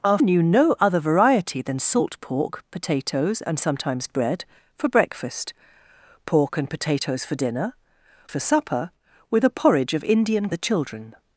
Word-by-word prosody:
"Our 200 0 +4
knew 180 -2 +4
no 230 - +5
other 200 -3 +4
variety 170 - +3
than 135 0 -5
salt 245 - 0
pork, 135 +4 -5
potatoes, 160 +2 -2
and 165 -2 -4
sometimes 140 -5 -2
bread, 130 +6 -2 0.3
for 295 - -1
breakfast; - - 0 0.7
pork 155 -1 +2
and 145 -3 -2
potatoes 145 -3 -2
for 150 - -5
dinner; 135 - -3 0.5
for - - -6
supper; 300 0 0 0.4
with 225 +2 +2
a 260 - +5
porridge 160 - +3
of 155 - -2
Indian 215 -2 +2
the 170 - -4
children. 120 - -4
165 Hz, 150 wpm, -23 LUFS, 135-215 Hz, 0.7 s, no